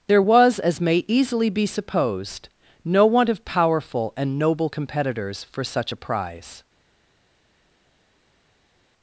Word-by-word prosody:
There 205 0 +6
was, 235 +2 +6
as 170 -4 -1
may 170 0 +1
easily 235 -1 +1
be 210 +1 -1
supposed, 120 - -4 0.4
no 195 +5 +5
want 245 +2 +4
of 230 -5 -2
powerful 160 - -1
and 135 +1 -4
noble 160 +1 0
competitors 130 -9 -5
for 135 - -8
such - - -4
a - - -7
prize. 85 -1 -8
165 Hz, 120 wpm, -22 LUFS, 135-210 Hz, 0.4 s, There